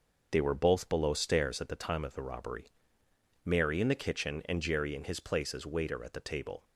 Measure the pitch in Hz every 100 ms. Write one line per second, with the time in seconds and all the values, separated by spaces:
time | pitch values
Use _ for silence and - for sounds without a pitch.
0 | _ _ _ 82 71 69 85 92 - 85
1 | 76 73 - 85 69 - 78 - - 80
2 | 71 - 65 62 64 57 - _ _ _
3 | _ _ _ _ 90 87 78 80 123 135
4 | - 80 - 73 - 87 82 76 73 71
5 | 73 90 - 87 71 69 73 82 80 65
6 | 58 76 - 73 - - _